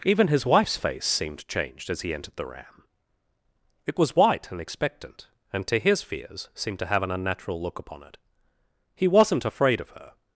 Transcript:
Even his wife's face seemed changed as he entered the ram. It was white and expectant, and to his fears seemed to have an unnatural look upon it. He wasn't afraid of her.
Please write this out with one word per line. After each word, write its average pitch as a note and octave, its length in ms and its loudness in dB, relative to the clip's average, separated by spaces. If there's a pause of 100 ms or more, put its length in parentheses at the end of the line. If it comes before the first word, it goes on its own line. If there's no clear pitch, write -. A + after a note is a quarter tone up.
Even G3+ 240 4
his D3 180 2
wife's F3 320 4
face C2+ 280 -4
seemed - 420 -4
changed - 420 -6
as F2+ 120 -4
he E2+ 120 -4
entered D2 220 -10
the C#2+ 100 -6
ram. - 380 -16 (1000)
It - 120 -6
was E3 180 2
white - 360 4
and F2+ 80 -8
expectant, - 680 -8 (260)
and G2 140 -4
to A2+ 120 0
his G3 220 2
fears - 540 -12
seemed G2+ 240 -6
to F2 80 -4
have F#2+ 160 2
an F#2 80 -4
unnatural F#2 500 -4
look F2 160 -6
upon C#2+ 260 -14
it. C#2+ 140 -20 (760)
He F#3 120 0
wasn't G3 380 6
afraid B2+ 360 2
of - 100 -12
her. - 220 -20 (220)